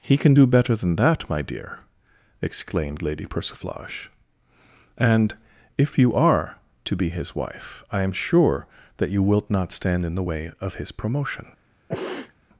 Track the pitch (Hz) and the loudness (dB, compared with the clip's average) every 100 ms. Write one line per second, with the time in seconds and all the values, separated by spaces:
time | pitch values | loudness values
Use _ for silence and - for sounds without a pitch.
0 | - 139 151 139 131 123 120 110 90 85 | 2 4 6 8 8 6 2 0 0 2
1 | 131 160 - 76 67 57 - - _ _ | 2 0 -2 -6 -4 -10 -12 -18 _ _
2 | _ _ _ _ - - - 90 73 73 | _ _ _ _ -8 -8 -4 -4 -4 -4
3 | 78 76 67 - - - 92 - - - | -6 -6 -6 -6 -8 -10 -12 -12 -14 -16
4 | - _ _ _ _ _ _ _ _ - | -18 _ _ _ _ _ _ _ _ 0
5 | 120 113 110 - _ _ _ - 143 - | 2 4 2 -2 _ _ _ -2 0 4
6 | 123 - 165 98 82 - _ _ - 92 | 4 4 4 2 -2 -14 _ _ -6 -2
7 | 87 85 73 78 65 - - - - 101 | -2 -2 -6 -6 -8 -10 -18 -20 -6 -2
8 | 95 95 - 165 135 67 - - _ - | -2 -4 2 4 4 2 -6 -20 _ -4
9 | 80 98 98 104 - 98 90 - 98 90 | -2 2 2 2 2 -2 -2 -2 -2 0
10 | 87 87 90 80 80 - 98 - 85 - | -2 -4 -4 -4 -8 -8 -10 -8 -12 -8
11 | 110 139 139 - - _ _ _ _ - | -4 -4 -4 -8 -16 _ _ _ _ -8
12 | - - - _ _ | -8 -10 -14 _ _